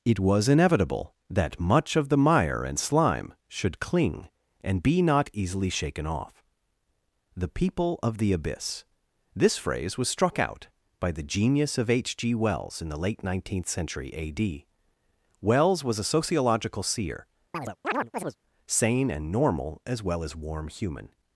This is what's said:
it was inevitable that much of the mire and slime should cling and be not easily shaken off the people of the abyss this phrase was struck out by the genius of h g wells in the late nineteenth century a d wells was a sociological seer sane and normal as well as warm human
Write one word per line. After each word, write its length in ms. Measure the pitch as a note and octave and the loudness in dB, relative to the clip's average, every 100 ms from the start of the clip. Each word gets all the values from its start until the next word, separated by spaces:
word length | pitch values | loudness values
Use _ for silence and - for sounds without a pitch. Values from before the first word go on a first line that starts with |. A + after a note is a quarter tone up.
it 160 | - G2+ | 2 4
was 300 | F#2+ G2+ A2 | 4 4 6
inevitable 640 | C#3+ F3+ D#3+ D2+ A#1+ - _ _ | 6 6 4 2 -2 -6 _ _
that 300 | G2 D#2 - | -2 -2 -2
much 360 | E2+ C#3 - | 4 4 4
of 140 | D#3+ C#3 | -2 2
the 80 | D3 | 4
mire 460 | C#3+ D#3+ D#2+ A#1+ | 6 4 2 0
and 160 | C2 C#2+ | -2 -4
slime 560 | - D3+ D3+ C2 G1+ - _ | 0 2 2 0 -6 -16 _
should 320 | - G2 - | -4 -4 -4
cling 500 | - F3 A#2+ - - _ _ _ | -2 0 0 -2 -12 _ _ _
and 180 | - F#2+ | -4 0
be 220 | B2+ F3 | 2 4
not 260 | E3+ C#3+ C#3+ | 4 2 0
easily 380 | G#2+ F2+ F#2+ F#2+ | -4 -4 -2 -2
shaken 380 | - D2 D2+ D#2 | -2 -6 -6 -4
off 360 | D#2+ - _ _ _ _ _ _ _ _ _ _ - | -4 -8 _ _ _ _ _ _ _ _ _ _ -6
the 100 | F2+ | -6
people 520 | - F#3 - F3 F3 | 0 -2 0 -2 0
of 160 | A#2 A2 | -2 0
the 160 | G#2+ | 2
abyss 500 | F2+ D2 - - - - _ _ _ _ | 2 0 -6 -8 -10 -16 _ _ _ _
this 220 | F#2+ F#3+ - | 2 2 2
phrase 420 | - B1 D#2+ - | -4 -2 -4 -4
was 100 | B2 | -4
struck 300 | - F3+ - | 0 0 0
out 300 | E2+ - - _ _ _ | -4 -6 -18 _ _ _
by 120 | F2+ | -4
the 100 | D#2+ | -2
genius 560 | D2 G2+ A2+ C#3+ D3 - | -4 2 2 2 0 -2
of 140 | A2+ | 2
h 260 | B2 - - | 0 0 -4
g 160 | A#2+ | -2
wells 480 | A#2 A2 D2+ G1+ - | 0 0 0 -6 -10
in 80 | D#2+ | -8
the 100 | D2+ | -2
late 240 | F#2 A2 | -2 -2
nineteenth 460 | F#2+ F#2 - F#2+ E2+ | -4 -4 -4 -6 -4
century 420 | - D#2 - C2+ | -4 -4 -6 -8
a 160 | - D#2 | -8 -8
d 340 | D2+ G#2+ C#2+ _ _ _ _ _ _ _ _ | -2 -2 -4 _ _ _ _ _ _ _ _
wells 440 | F#2+ B2+ E3+ F3+ | 2 4 4 2
was 160 | C3+ G#2+ | 0 -2
a 40 | |
sociological 760 | G2 D#3+ - D#3+ B2+ A2+ A#2 - | 0 0 0 2 2 2 0 -6
seer 460 | - - E2+ - - _ _ E3+ A#2 - F4 F4 A#3 B3 F3 - _ _ - | -4 -4 -4 -6 -14 _ _ -10 -10 -8 -4 -4 -4 -6 -8 -10 _ _ -4
sane 440 | - - B2+ C3+ | 0 2 2 0
and 200 | D2+ D#2 | -2 -2
normal 520 | G#2 D3 D#2+ C#2 D#2 | 2 2 2 -4 -10
as 180 | - B2 | -8 -4
well 200 | F#2+ E2+ | -2 -2
as 120 | D#2+ | -4
warm 340 | D#2+ D2+ D#2 D#2 | -8 -6 -6 -6
human 420 | - G2 B1+ G#1 _ _ | -6 -6 -6 -12 _ _